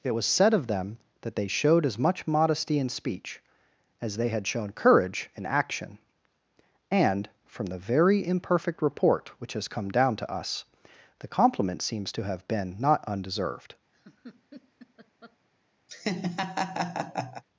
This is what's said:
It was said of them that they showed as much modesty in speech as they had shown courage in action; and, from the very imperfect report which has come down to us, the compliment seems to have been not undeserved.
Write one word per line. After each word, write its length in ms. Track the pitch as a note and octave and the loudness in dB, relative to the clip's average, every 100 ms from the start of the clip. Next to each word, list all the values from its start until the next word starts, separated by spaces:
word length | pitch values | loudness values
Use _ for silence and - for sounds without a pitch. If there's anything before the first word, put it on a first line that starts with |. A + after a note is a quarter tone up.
It 80 | C3+ | -2
was 160 | A#2 - | -2 0
said 280 | - G#3 | 4 4
of 140 | G#3+ A#2 | 4 0
them 300 | G2 F#2+ A2+ _ _ | -2 -4 -8 _ _
that 140 | A#2 - | -6 -4
they 120 | G2+ | -2
showed 380 | - D3 E3+ D3 | 0 4 4 2
as 120 | G#2+ | 0
much 280 | D3 F#3 - | 0 0 -2
modesty 540 | D#3 D#3+ D3+ - D3 | 2 2 2 0 0
in 100 | C3 | 0
speech 520 | - C3+ F#2 - - _ _ _ _ _ _ | -4 -6 -6 -10 -16 _ _ _ _ _ _
as 160 | A#2 G2+ | -6 -2
they 120 | A#2 | 0
had 180 | A2 G2 | 0 -2
shown 240 | A#2+ G#2 | -4 -6
courage 580 | - B3+ F3 F#2 - - - | 2 6 6 4 -4 -10 -10
in 100 | - | -2
action; 520 | C#3+ - - F2+ G2 _ _ _ _ _ _ _ _ _ | 0 0 -6 -10 -16 _ _ _ _ _ _ _ _ _
and, 400 | G3 B2+ G2 G2+ _ _ | 4 4 2 -4 _ _
from 200 | - G2 | -8 -8
the 100 | F2+ | -6
very 480 | F#2+ C3 F3+ G3+ F3 | 0 4 6 4 2
imperfect 560 | F3+ - F3 - D#3+ | -2 2 0 0 -2
report 480 | D3 - E3+ F2+ - - | -2 2 4 4 -2 -14
which 140 | - | -8
has 140 | A2 - | -8 -6
come 220 | - G2 | -6 0
down 260 | A2 C3 G#2+ | 2 2 0
to 140 | - | -6
us, 320 | F#2+ - - - _ _ - _ _ | -6 -8 -10 -12 _ _ -20 _ _
the 80 | - | -6
compliment 540 | - B3 - F#2+ F2+ | 4 4 4 -2 -2
seems 300 | - A2 G2 | -6 -6 -6
to 100 | - | -6
have 240 | G2+ F#2 - | -4 -6 -2
been 300 | A2 F#2 F#2 | -2 -2 -2
not 240 | C#3 D#3 - | 2 2 0
undeserved. 720 | G2+ F#2+ G2+ E2+ A#1+ - - _ _ - _ B3 _ _ C#4 _ _ - _ - _ A3+ _ _ _ _ _ _ - G#3+ F3 F3+ F3 F3+ - F#3 - F3 - - - - - _ | -6 -4 -4 -4 -4 -14 -20 _ _ -20 _ -20 _ _ -20 _ _ -20 _ -20 _ -20 _ _ _ _ _ _ -6 -4 -2 -4 -4 -4 -4 -4 -4 -4 -6 -6 -6 -8 -12 _